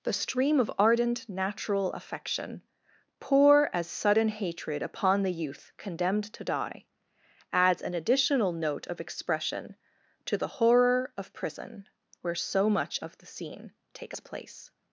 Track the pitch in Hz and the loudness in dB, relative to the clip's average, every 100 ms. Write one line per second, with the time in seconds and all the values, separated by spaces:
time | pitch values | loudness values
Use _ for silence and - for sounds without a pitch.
0 | - 196 - 254 277 302 220 - 214 233 | -2 -4 -2 0 4 4 2 4 4 4
1 | 240 240 - 185 190 208 - 196 190 - | 2 -2 -6 -4 -4 -4 -2 0 0 -4
2 | - 151 - - - 175 _ _ _ _ | -8 -10 -6 -6 -6 -10 _ _ _ _
3 | _ _ - 277 285 285 294 180 170 - | _ _ 2 6 8 8 4 -2 -4 0
4 | 208 208 220 214 185 - - 147 120 - | 4 4 2 0 -6 -4 -6 -4 -6 0
5 | 190 202 196 165 151 143 - - 202 170 | 2 2 0 -2 -4 -6 -18 -12 -8 -2
6 | 175 208 208 - 165 147 123 - _ _ | 0 0 -4 -8 -4 -2 -4 -8 _ _
7 | _ _ _ _ _ 180 180 180 180 175 | _ _ _ _ _ 2 2 2 -2 -4
8 | 170 277 - 277 196 165 156 143 - - | 2 2 2 2 0 0 -2 -4 -8 -8
9 | 165 - - 156 - 101 95 - _ _ | -8 -8 -4 -4 -4 -6 -10 -18 _ _
10 | _ _ - 196 165 - 233 240 247 247 | _ _ -4 -4 -4 2 4 6 4 2
11 | 254 - 190 - 175 - - 196 196 _ | -2 -10 -12 -6 -8 -6 -12 -12 -16 _
12 | _ _ 175 170 - 190 208 196 151 - | _ _ -6 -4 -2 2 2 2 0 -6
13 | 165 _ 175 - 160 - - _ _ - | -8 _ -20 -12 -10 -10 -14 _ _ -14
14 | - 196 - - - - - _ _ | -12 -12 -10 -12 -12 -20 -20 _ _